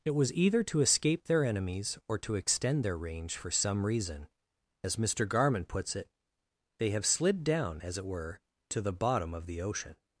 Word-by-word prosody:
It 150 -2 -1
was 135 -3 +3
either 200 - +4
to 160 -7 +1
escape 155 +6 +5
their 160 -3 +3
enemies 100 -3 -3
or 110 - -2
to 110 +2 -6
extend 125 +8 +2
their 95 -4 -2
range 80 0 -7
for 90 - -10
some 100 +2 +2
reason; 90 -10 -3 0.5
as 95 +4 -1
Mister 110 0 +1
Garman 120 -6 +2
puts - - -4
it, - - -8 0.7
"They 110 - +1
have 105 0 -2
slid 185 +1 +4
down," 150 - -1
as 90 +2 -6
it 95 - -9
were 85 -4 -7 0.3
to 115 - -2
the 100 -2 -3
bottom 90 -4 -1
of 85 0 -10
the 85 -1 -8
ocean. 105 +3 -5
105 Hz, 195 wpm, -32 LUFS, 90-140 Hz, 0.7 s, escape